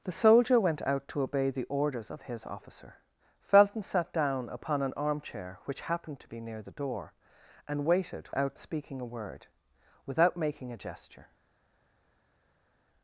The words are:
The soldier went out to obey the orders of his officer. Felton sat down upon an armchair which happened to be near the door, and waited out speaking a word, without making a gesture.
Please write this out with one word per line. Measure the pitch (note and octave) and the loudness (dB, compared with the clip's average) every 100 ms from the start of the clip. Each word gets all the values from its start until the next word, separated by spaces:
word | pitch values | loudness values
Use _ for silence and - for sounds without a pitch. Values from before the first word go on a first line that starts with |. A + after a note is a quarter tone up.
The | - - | -4 4
soldier | A3 A#3 A#3+ A#3+ | 8 8 8 4
went | F#3+ D3+ | 4 0
out | - C#3 - | 0 -2 -2
to | D3 | -2
obey | C3 C#3 C3+ | 0 2 0
the | C3 | -2
orders | - C#3 D3 C3 G#2+ | -4 -2 0 -2 -8
of | - | -10
his | - A#2 | -8 -8
officer. | - G2+ - - - - _ _ _ _ | -6 -10 -10 -14 -14 -20 _ _ _ _
Felton | - G3+ G3+ A3+ | 6 8 8 2
sat | - F#3 E3 | 0 0 0
down | E3 C#3+ C3+ A#2+ | 0 0 0 -4
upon | - - C#3+ | -8 -2 0
an | C3+ - | 0 0
armchair | D3 D3+ - A2+ F#2 F#2 | -2 -2 -4 -8 -8 -8
which | - C3+ - | -8 -8 -4
happened | E3+ - C#3 | -4 -4 -12
to | - | -10
be | A#2 | -10
near | A2+ A2 | -8 -8
the | G#2+ F2+ | -10 -6
door, | C#3+ A2 D#2+ _ _ - - - - | -4 -4 -8 _ _ -20 -20 -20 -6
and | D3 | -2
waited | C#3+ F#3 F3 E2 - | 2 2 0 -10 -6
out | - C#3 - | -2 -2 -2
speaking | - D#3 - C3+ | -4 -6 -6 -10
a | A#2+ | -8
word, | A#2 G#2+ C#3 - _ _ _ _ _ | -6 -8 -10 -16 _ _ _ _ _
without | - C3+ F3 E3+ | -6 2 2 2
making | D#3 - B2+ | -4 -4 -10
a | A#2 | -8
gesture. | F#2 E2+ - - - _ _ _ _ _ _ _ _ _ _ _ _ _ _ _ _ _ | -10 -10 -12 -14 -20 _ _ _ _ _ _ _ _ _ _ _ _ _ _ _ _ _